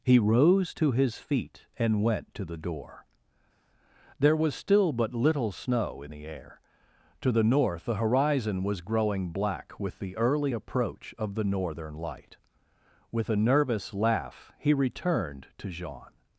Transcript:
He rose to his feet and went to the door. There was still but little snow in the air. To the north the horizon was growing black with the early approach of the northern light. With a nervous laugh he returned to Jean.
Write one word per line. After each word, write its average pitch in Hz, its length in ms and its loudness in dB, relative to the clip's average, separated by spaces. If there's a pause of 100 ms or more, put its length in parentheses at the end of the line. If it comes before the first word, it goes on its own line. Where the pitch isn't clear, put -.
He 127 140 6
rose 139 560 4
to 135 200 0
his 127 240 0
feet - 480 -4 (120)
and 110 260 2
went 110 300 -2
to 95 120 -6
the 82 120 -6
door. 78 480 -8 (1120)
There 147 180 4
was 156 180 0
still 196 380 2
but 117 220 0
little 127 360 2
snow 92 520 -2
in 76 100 -12
the 76 160 -10
air. 76 340 -12 (640)
To 131 80 0
the 113 140 2
north 110 420 2
the 110 100 -2
horizon 113 680 0
was 98 180 -2
growing 101 480 0
black 98 480 -4
with - 220 -6
the 190 160 -6
early 135 380 0
approach 110 680 -4
of 101 180 -4
the 107 100 -2
northern 82 500 -2
light. 80 420 -10 (760)
With 113 180 -2
a 110 80 2
nervous 123 560 0
laugh 98 640 -2
he 143 160 2
returned 123 760 -2 (100)
to - 120 -8
Jean. 80 420 -10 (280)